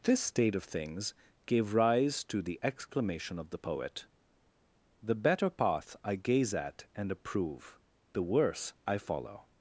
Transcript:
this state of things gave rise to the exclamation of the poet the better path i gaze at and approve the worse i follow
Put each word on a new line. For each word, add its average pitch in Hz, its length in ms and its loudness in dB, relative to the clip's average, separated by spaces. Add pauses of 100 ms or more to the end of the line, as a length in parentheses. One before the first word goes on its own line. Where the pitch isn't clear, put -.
this 247 160 4
state 110 360 2
of 92 80 -2
things 82 500 -6 (320)
gave 107 300 2
rise 117 480 4
to 104 180 -2
the 85 220 -6
exclamation 98 760 -4
of 80 140 -8
the - 80 -8
poet 69 500 -6 (960)
the 110 140 0
better 165 340 2
path 90 540 0
i 101 140 -2
gaze 120 360 2
at 73 320 -6 (100)
and 101 160 -4
approve 87 680 -6 (340)
the 101 80 -2
worse 110 520 0 (140)
i 101 120 0
follow 76 480 -6 (140)